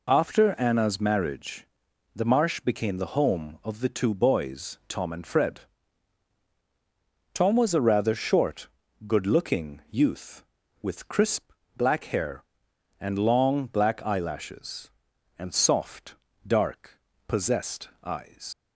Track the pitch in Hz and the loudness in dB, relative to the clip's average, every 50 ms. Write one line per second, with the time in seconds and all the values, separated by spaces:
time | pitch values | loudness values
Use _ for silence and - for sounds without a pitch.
0 | _ - 131 147 165 - - 214 214 208 - - 123 120 117 117 110 107 98 95 | _ 2 2 2 2 2 4 4 4 4 4 2 0 2 4 4 2 2 0 0
1 | 104 107 107 101 90 73 69 67 - - - - - _ _ _ _ _ _ _ | 0 2 2 2 0 -2 -4 -8 -12 -14 -14 -14 -18 _ _ _ _ _ _ _
2 | _ _ _ 110 113 117 123 139 160 156 - - _ 131 113 - 120 104 92 92 | _ _ _ -4 2 2 4 4 2 0 -2 -2 _ -2 -2 0 -2 -4 -2 -2
3 | 92 - - 143 147 127 95 85 78 78 80 - _ 110 107 107 123 131 - - | -4 -2 0 2 2 2 2 0 -4 -10 -14 -10 _ -8 -6 -4 -4 -4 -2 0
4 | - 113 104 92 113 131 127 95 76 67 67 69 - - - _ _ _ - 107 | -2 -2 2 4 4 4 4 2 -2 -4 -8 -12 -12 -14 -14 _ _ _ -6 -4
5 | 92 82 85 87 87 - - 160 135 85 - - - _ _ _ _ _ _ _ | -4 -4 -6 -8 -10 -2 0 0 0 0 -4 -10 -20 _ _ _ _ _ _ _
6 | _ _ _ _ _ _ _ _ _ _ _ _ _ _ _ _ _ _ _ _ | _ _ _ _ _ _ _ _ _ _ _ _ _ _ _ _ _ _ _ _
7 | _ _ _ _ _ _ _ - 180 196 226 240 240 202 175 156 123 113 107 104 | _ _ _ _ _ _ _ 2 2 4 4 2 2 2 2 4 4 4 4 4
8 | 101 110 110 - - - - 180 120 82 - - - _ _ _ _ _ _ _ | 2 0 -2 -2 0 2 2 2 2 2 -4 -10 -20 _ _ _ _ _ _ _
9 | 107 104 110 104 92 98 120 170 175 - 131 90 78 73 71 80 _ _ - 117 | -4 0 0 2 2 4 2 2 2 0 -4 -4 -4 -8 -12 -16 _ _ 0 0
10 | 147 120 80 - - - - - _ _ _ _ _ _ _ _ - 98 - - | 0 0 0 -6 -14 -20 -20 -20 _ _ _ _ _ _ _ _ -6 -6 -6 -6
11 | - _ - - 214 - - - _ _ _ _ _ _ _ - 123 127 147 156 | -14 _ 0 0 2 2 0 -8 _ _ _ _ _ _ _ 0 2 2 2 0
12 | - - - 98 82 73 71 - _ _ _ _ _ _ _ _ _ _ _ _ | -4 -4 -2 -2 -2 -4 -8 -12 _ _ _ _ _ _ _ _ _ _ _ _
13 | 92 98 98 98 104 113 120 123 131 135 139 143 135 117 - 104 104 110 113 - | -6 -4 -2 0 2 2 4 4 2 2 0 -2 -4 -2 0 2 2 2 0 -2
14 | - 107 104 95 87 82 76 76 - - - - - - - - - _ _ _ | -4 -4 -2 -2 -2 -4 -6 -8 -12 -14 -16 -16 -14 -14 -14 -14 -16 _ _ _
15 | _ _ _ _ _ _ _ - 90 90 - - - - 143 98 - - - - | _ _ _ _ _ _ _ -12 -12 -6 -2 2 4 4 4 2 0 -6 -16 -20
16 | _ - - _ _ _ _ _ _ 98 117 110 98 76 - _ - - - _ | _ -20 -20 _ _ _ _ _ _ 2 2 2 2 0 -4 _ -20 -20 -20 _
17 | _ _ _ _ _ - - 104 90 117 123 98 - - - - - - _ _ | _ _ _ _ _ -4 -4 -2 0 0 -2 -2 -2 -8 -12 -14 -16 -20 _ _
18 | - - 85 78 - - - _ - - - _ _ _ _ | -8 -8 -8 -8 -8 -16 -20 _ -18 -18 -18 _ _ _ _